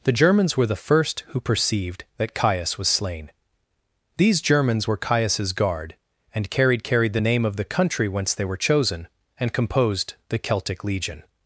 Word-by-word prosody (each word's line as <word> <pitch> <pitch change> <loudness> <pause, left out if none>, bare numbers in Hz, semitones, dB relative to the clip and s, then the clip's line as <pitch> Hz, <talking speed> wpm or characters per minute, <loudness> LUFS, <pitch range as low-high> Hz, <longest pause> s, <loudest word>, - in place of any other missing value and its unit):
The 130 - +3
Germans 170 - +4
were 130 - +4
the 110 -1 -2
first 150 - +1
who 130 - -5
perceived 100 -6 -1
that 110 -1 -3
Caius 90 -5 0
was 100 - -1
slain. 85 -6 0 0.9
These 180 -1 +4
Germans 125 -9 +2
were 110 -1 0
Caius's 110 -3 0
guard, 85 -5 -3 0.4
and 105 -2 -4
carried 130 -4 +2
carried 115 -4 +1
the 115 - 0
name 115 +1 +2
of 105 -1 -3
the 105 - -3
country 175 - 0
whence 100 0 -1
they 100 - -4
were 95 0 -5
chosen, 100 - +1 0.3
and 120 -2 -2
composed 115 - 0
the - - -2
Celtic - - -4
legion. 95 -3 -5
110 Hz, 175 wpm, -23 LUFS, 100-130 Hz, 0.9 s, Germans